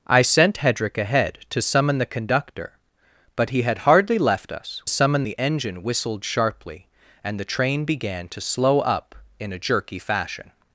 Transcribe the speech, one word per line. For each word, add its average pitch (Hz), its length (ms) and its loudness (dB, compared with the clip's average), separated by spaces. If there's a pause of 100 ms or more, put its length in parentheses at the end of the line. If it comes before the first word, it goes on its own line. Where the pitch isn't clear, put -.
I 127 160 6
sent 180 340 4
Hedrick 113 400 0
ahead 110 540 -2
to 120 100 -2
summon 143 380 2
the 120 80 0
conductor, 117 680 -4 (640)
but 117 160 0
he 127 100 0
had 113 180 0
hardly 202 380 4
left 113 340 0
us - 360 -12
summon 139 380 2
the - 160 -6
engine 123 440 -4
whistled 113 420 -4
sharply - 640 -4 (380)
and 104 160 -4
the 98 100 -8
train 139 360 0
began 98 420 -4
to - 120 -12
slow 135 400 2
up - 340 -2 (240)
in 104 120 -8
a 92 80 -8
jerky 98 400 -2
fashion. - 520 -6 (240)